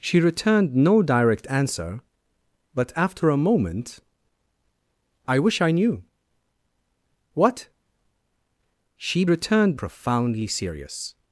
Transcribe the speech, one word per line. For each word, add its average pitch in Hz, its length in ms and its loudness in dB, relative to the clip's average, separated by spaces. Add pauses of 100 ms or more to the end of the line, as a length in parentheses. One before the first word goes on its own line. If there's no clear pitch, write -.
She - 180 2
returned 170 560 2
no 185 280 4
direct 120 460 2
answer, 127 500 -4 (720)
but 123 220 -4
after 170 340 0
a 143 80 2
moment: 127 640 -2 (1300)
"I 131 120 2
wish 208 220 0
I 165 100 2
knew." 170 320 0 (1300)
"What?" 220 340 0 (1300)
She - 300 -2
returned 180 560 0
profoundly 120 720 -4
serious. - 680 -10 (160)